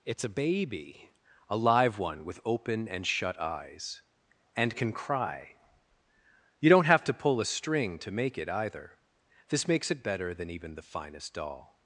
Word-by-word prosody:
It's 120 +2 -5
a 125 - -2
baby! 155 - -3 0.4
A 100 - -2
live 115 0 +5
one 80 -4 -5
with 90 0 -10
open 115 -1 -2
and 90 -3 -6
shut - - 0
eyes, - - -7 0.5
and 115 0 +1
can 120 -3 -1
cry; - - -4 1.0
you 155 - +7
don't 180 -1 +9
have 165 -2 +9
to - - 0
pull 140 -5 +1
a 110 - +1
string 135 - -1
to 105 - -9
make 120 +5 -2
it, - - -6
either. 105 -1 -5 0.5
This 150 +6 +1
makes 170 0 +2
it 150 -7 -2
better 95 -5 -3
than 90 -1 -9
even 85 -1 -10
the 80 - -16
finest - - -10
doll - - -10
115 Hz, 170 wpm, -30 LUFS, 95-140 Hz, 1.0 s, don't